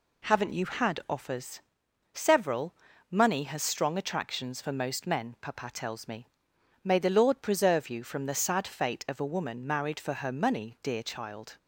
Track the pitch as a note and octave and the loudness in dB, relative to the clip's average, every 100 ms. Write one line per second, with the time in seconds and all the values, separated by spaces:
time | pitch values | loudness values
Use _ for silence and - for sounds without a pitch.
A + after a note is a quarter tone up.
0 | _ _ - G#3+ G3+ D#3+ F3+ - A#3 D#3 | _ _ 2 4 4 0 -4 0 -2 -2
1 | - C#3+ - B2+ - - _ _ _ _ | -4 -6 -4 -8 -8 -16 _ _ _ _
2 | _ - - D#4 D#3 A#2+ D#3+ _ - - | _ -2 6 6 4 -4 -4 _ -20 -20
3 | _ F#3 A#3 C#3+ C#3+ D3+ - - D#3+ F3 | _ 4 4 4 -2 -4 -4 0 0 0
4 | - D#3+ - - B2+ B2+ D3+ C3+ B2+ C3 | -2 -4 -4 -6 -6 -6 -6 -2 -2 -4
5 | - D3+ A#2 A#2 - - B2 - A#2+ A2+ | -2 -2 -4 -12 -12 -10 -10 -6 -6 -6
6 | - A2+ B2 _ _ _ _ _ F#3 F#3 | -10 -12 -12 _ _ _ _ _ 2 4
7 | F#3 F#3+ B3 C4 - G3 F#3+ E3 - A#2 | 6 6 6 4 0 4 6 4 2 -8
8 | A#2+ D3 C#3 C#3 - F#3 F#3 - C3 A#2+ | -6 -4 -2 0 0 0 -2 -2 -2 -2
9 | - C3+ C#3+ F3+ C#3+ A#2 C3 D3 D3 D#3 | -6 -4 -2 -2 -4 -6 -2 -2 -2 -4
10 | - C#3 C#3 C3 A#3 F#3+ A2 - C#3+ A#2 | -6 -4 -4 0 0 0 -6 -6 -4 -4
11 | - - A2 G#2 A2+ - | -6 -8 -8 -10 -14 -18